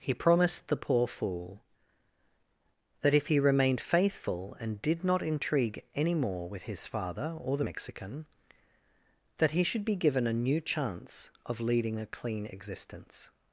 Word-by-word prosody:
He 130 - 0
promised 175 +4 +4
the 150 - +2
poor 120 -3 +2
fool, 95 -4 -6 1.4
that 145 - +5
if 150 0 +5
he 150 -2 +4
remained 135 -2 +5
faithful 170 - 0
and 110 -3 -5
did 165 +6 0
not 185 0 +3
intrigue 145 -7 0
any 165 +4 +1
more 95 - -2
with 95 0 -9
his - - -6
father 140 - -4
or 140 -3 -2
the 145 - 0
Mexican, 145 +1 -5 1.1
that 155 -2 +4
he 175 +3 +3
should 205 +4 0
be 215 -2 +1
given 140 -8 +3
a 115 - +1
new 130 +7 +2
chance 140 - -2 0.2
of 120 -1 -5
leading 115 -1 +1
a 110 - -6
clean 110 -3 -5
existence. 95 0 -7
135 Hz, 155 wpm, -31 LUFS, 110-160 Hz, 1.4 s, that